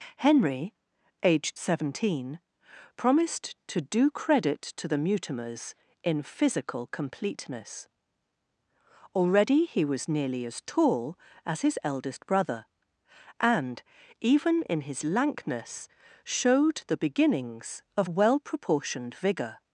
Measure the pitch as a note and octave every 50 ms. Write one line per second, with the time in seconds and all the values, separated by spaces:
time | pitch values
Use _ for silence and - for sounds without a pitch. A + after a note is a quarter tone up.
0 | - - - - - C#4 D#4 C#4+ G3 C#3 C3 C3 D3+ G#3 _ _ _ _ _ _
1 | _ _ _ _ - F#3 E3 D3 - - _ - - - F3 C#3+ D#3+ C#3+ C3+ -
2 | - G#3+ E3+ C3+ B2 B2+ D3 E3+ _ _ _ _ _ _ - - - - _ -
3 | - B3 C4+ D#4+ E4+ E4 - - - - - _ _ - - F3+ C#3 - - A3
4 | C4 D4 _ - - - D4+ A#3+ D#3 D3 D3 - - - - - - D3+ D3+ C#3+
5 | D3 F3+ G#3 F#3+ - - C#3+ A#2+ A#2 A#2 A#2 A#2 - - - _ _ _ _ _
6 | - E3+ D#3+ D3 D3 - - - D4+ C#4 - D#3 - - - B2 A#2+ - - -
7 | D3+ C3 - - G#3 G3+ - - - - C3+ A2+ G2+ - - - - _ _ _
8 | _ _ _ _ _ _ _ _ _ _ _ _ _ _ _ _ _ _ _ _
9 | - - _ F#3+ F3+ F3+ F#3 G3+ G#3 - C4+ D4+ E4+ - - G#3 D#3 C#3+ C#3 B2
10 | - - D3+ D3+ C#3+ C3 B2+ B2+ A#2+ A#2+ - - _ - - E4 E4 C4+ D#3+ A#2+
11 | A#2 C#3+ F3+ _ - - - - _ - D#3 - - D4+ - - - D3+ C#3 C3
12 | - C3+ B2+ - - - F#3+ G3 F#3 - B2 A2+ A2 _ _ _ _ _ _ _
13 | _ _ - - - - - _ - A#3 A#3+ F3 C3 B2+ B2 - _ _ _ -
14 | - - - _ - A3+ C#4 D4 - E4+ E4+ E4+ D#4+ - F3 D#3 C3+ C#3+ C3+ -
15 | - D3+ F3+ A#3 C#4 D4+ - - - D#3 C3 A#2 - - - - - _ _ _
16 | _ - - _ _ - - - - B3 B3+ C4+ D4 D#4+ D#4 - - - E3 -
17 | - D3 - - D#4 D#4 G#3+ C#3 B2 A#2+ A2+ A2+ - - - - _ _ _ -
18 | F#3 F3+ E3 F#3 G#3 A3 C4 D4 _ - - D4 - - E3 D3 - - - C3+
19 | B2 A#2+ A2+ - - G3 G3+ - B2 A2+ G#2 - _ _